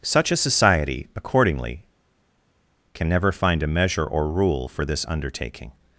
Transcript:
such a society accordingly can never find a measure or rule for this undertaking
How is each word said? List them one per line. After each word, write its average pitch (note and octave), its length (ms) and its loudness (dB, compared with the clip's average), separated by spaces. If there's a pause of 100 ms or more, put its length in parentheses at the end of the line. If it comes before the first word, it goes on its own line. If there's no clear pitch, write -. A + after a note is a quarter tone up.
such - 280 0
a - 60 0
society E2 760 2
accordingly D2+ 680 0 (1120)
can D#2+ 120 -2
never F2+ 240 2
find E2+ 320 0
a D2+ 40 -2
measure E2+ 380 0
or D2+ 260 -2
rule D#2+ 360 0
for C#2+ 200 -4
this D2 220 -4
undertaking C2+ 640 -8 (260)